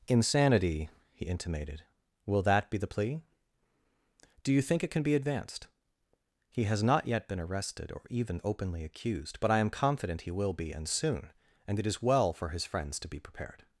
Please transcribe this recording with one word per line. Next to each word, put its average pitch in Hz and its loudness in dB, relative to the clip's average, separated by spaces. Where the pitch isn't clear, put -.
"Insanity?" 113 4
he - -8
intimated. 78 -4
"Will 101 2
that 101 4
be 107 -2
the 98 -2
plea?" 127 -4
"Do 139 0
you 139 6
think 170 0
it 170 -6
can 151 0
be 147 4
advanced? 139 -4
He 117 0
has 104 2
not 131 4
yet 117 -2
been 95 -4
arrested 87 -6
or - -10
even 117 -2
openly 92 -2
accused, - -6
but 107 2
I 110 6
am 107 4
confident 107 -2
he - -8
will 95 -2
be, 82 -6
and 76 -6
soon, - -2
and 101 -2
it 104 -2
is 104 -4
well 117 4
for 85 -6
his 82 -4
friends 73 -6
to - -10
be 71 -10
prepared." - -14